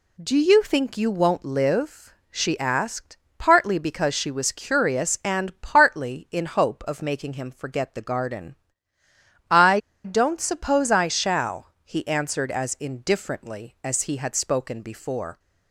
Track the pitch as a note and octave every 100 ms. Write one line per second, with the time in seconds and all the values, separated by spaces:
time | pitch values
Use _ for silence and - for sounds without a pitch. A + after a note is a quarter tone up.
0 | _ - E3 C#4 D#4+ G#4 G#4 C#4+ C4+ -
1 | A3 F#3 F3 F3+ C#3 C3+ C3+ F#3+ D4+ -
2 | - _ _ - - D#3+ C3+ B2+ A3 -
3 | _ - _ _ - E4+ - F3+ D#3 -
4 | D3+ - D3+ C3+ C3 - - C#4+ G3 B2+
5 | E3 - G3+ F#3+ F#3+ _ - D4 D4+ D#3+
6 | B2+ C3+ - F3 E3 - C3+ - - C#3+
7 | D3+ C#3+ C#3+ C#3 B2+ - C3+ C#3 C3 -
8 | G#2+ B2+ B2+ A2+ E2+ C#3 _ _ _ _
9 | _ _ _ _ _ E3+ F3+ G3+ _ _
10 | F#3+ G#3 C4+ E4 - E4+ - C#4+ B3+ G3+
11 | E3+ - G3 E3+ A#2 F#2 - _ _ E3
12 | - D3+ D3 - C3 C3 C3 - C#3 B2+
13 | B2 G3 - C#3 A#2 G#2+ A#2 _ C3 B2+
14 | - C#3 C3+ - - C3+ - A2+ A2 A2
15 | - B2+ E2+ - _ _ _